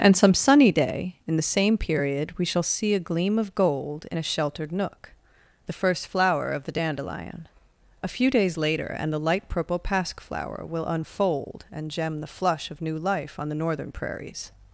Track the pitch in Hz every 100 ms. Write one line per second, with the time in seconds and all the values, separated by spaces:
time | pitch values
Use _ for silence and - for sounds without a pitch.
0 | 202 190 196 185 - 285 247 160 131 -
1 | 185 - - 160 - 202 202 220 - 151
2 | 143 139 160 - 175 175 170 - 214 202
3 | 165 165 185 220 208 - 185 139 143 151
4 | - 165 156 - 147 - 151 180 196 -
5 | - - _ _ _ _ - - 185 175
6 | - 185 185 151 127 139 - 175 160 139
7 | 139 78 - - 160 _ _ _ _ _
8 | 175 - 254 254 190 160 156 156 - -
9 | 156 151 156 185 - 185 165 175 - 190
10 | 175 - - - - - 156 165 - 165
11 | 156 - 196 143 - - - - 156 156
12 | 160 156 151 - 185 156 - 151 160 156
13 | 175 190 139 - 147 151 165 156 - -
14 | - - - - - - -